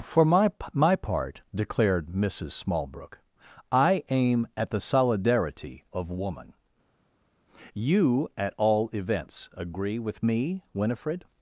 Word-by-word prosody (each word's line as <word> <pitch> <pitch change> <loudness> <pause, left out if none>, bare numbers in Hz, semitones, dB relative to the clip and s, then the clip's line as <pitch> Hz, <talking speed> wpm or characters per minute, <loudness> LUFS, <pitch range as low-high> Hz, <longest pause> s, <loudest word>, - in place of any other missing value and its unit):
"For 160 0 +5
my 185 +6 +6 0.2
my 160 +6 +5
part," - - -4
declared 95 -5 0
Missus 100 0 -2
Smallbrook, - - -5 0.5
"I 165 +10 +5
aim 125 -3 +2
at 110 - -2
the 105 - -1
solidarity 115 - +1
of 90 -2 -5
woman. 90 -8 -7 1.2
You, 140 - +2
at 100 0 -3
all 110 +1 +3
events, 100 -5 -4
agree 95 +5 -5
with 110 -3 -6
me, 125 +12 -1
Winifred?" 120 - -3
115 Hz, 115 wpm, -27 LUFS, 100-135 Hz, 1.2 s, my